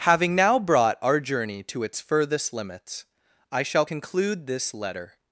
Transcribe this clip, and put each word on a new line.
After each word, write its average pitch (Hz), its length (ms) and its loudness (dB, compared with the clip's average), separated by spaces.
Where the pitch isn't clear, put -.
Having 175 320 4
now 196 240 4
brought 151 460 4
our 139 160 2
journey 117 420 -4
to 117 220 -6
its - 180 -6
furthest 151 520 0
limits, 98 520 -10
I 131 100 0
shall 151 240 2
conclude 175 640 -2
this 127 260 -4
letter. 92 420 -8